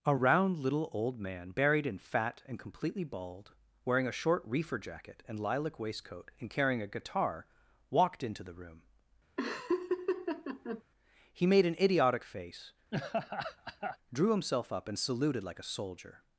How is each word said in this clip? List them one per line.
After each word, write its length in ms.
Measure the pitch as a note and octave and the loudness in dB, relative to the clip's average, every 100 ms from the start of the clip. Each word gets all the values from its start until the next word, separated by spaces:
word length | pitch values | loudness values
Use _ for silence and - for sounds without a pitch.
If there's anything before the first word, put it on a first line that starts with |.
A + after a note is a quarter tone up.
A 120 | - | 2
round 420 | C#3 B2+ D#3+ F#3+ E3+ | 4 6 6 4 2
little 320 | C3 D3 D#3 | 0 0 -2
old 260 | G#2+ A#2 B2 | -2 -2 -2
man, 320 | F#2+ F#2 F2+ | -6 -6 -6
buried 340 | F#2+ C#3+ D3+ C#3+ | 2 4 4 2
in 120 | F#2+ | -6
fat 440 | - A#2+ A2 - - | -2 -2 -2 -4 -10
and 120 | A#2 | -10
completely 460 | - - D#3 G#3 | -10 -6 -4 -4
bald, 500 | D#3+ F#2+ F2+ F2+ - _ _ _ | -6 -6 -8 -12 -16 _ _ _
wearing 240 | - B2 B2+ | 0 2 2
a 80 | - | 0
short 260 | D#3+ F3 G#2+ | 2 2 0
reefer 320 | C3 D#3 A2+ | -4 -2 -6
jacket 440 | - E2 - - - | -6 -12 -16 -18 -10
and 100 | G#2+ | -4
lilac 400 | G#2 C3 D#3 D#3 | -2 0 -2 -4
waistcoat 540 | A2 - - F2+ - _ | -6 -6 -10 -14 -14 _
and 100 | A2 | -6
carrying 320 | - C3+ B2 | 0 2 2
a 60 | G2+ | -2
guitar, 600 | A2+ - F#3+ C#3+ D#2+ - _ _ _ _ | -8 -4 0 0 -2 -12 _ _ _ _
walked 340 | D#3 F3+ - | 4 4 2
into 180 | A#2+ G#2 | -6 -6
the 120 | F#2 | -10
room. 300 | F2 E2+ D#2+ _ _ _ _ _ - - - - F4+ - F4+ - F4+ - D#4 - - A#3+ A3+ _ _ _ _ _ | -12 -16 -18 _ _ _ _ _ -8 -6 -8 -2 -2 0 -2 0 -2 -2 -4 -6 -8 -6 -8 _ _ _ _ _
He 140 | - F3+ | 2 6
made 200 | G3 F3 | 8 6
an 100 | E3 | 4
idiotic 440 | F#3+ F3 B2+ A#2+ | 4 6 6 4
face, 500 | - G#2 F2 - - _ _ F#3+ - A3 - - D#5+ - - - F3+ - _ | -4 -10 -10 -12 -18 _ _ -4 -2 -4 -4 -6 -6 -12 -18 -8 -8 -8 _
drew 160 | A#2+ G#3 | 2 4
himself 420 | G#3+ - B2+ - | 4 2 -2 0
up, 160 | F#2+ - | -6 -4
and 100 | G#2 | -4
saluted 460 | - A#2+ D3+ B2+ | -2 2 2 0
like 140 | F#2 - | -4 -8
a 120 | - | -8
soldier. 520 | - G2 F2 - - _ | -6 -6 -8 -16 -20 _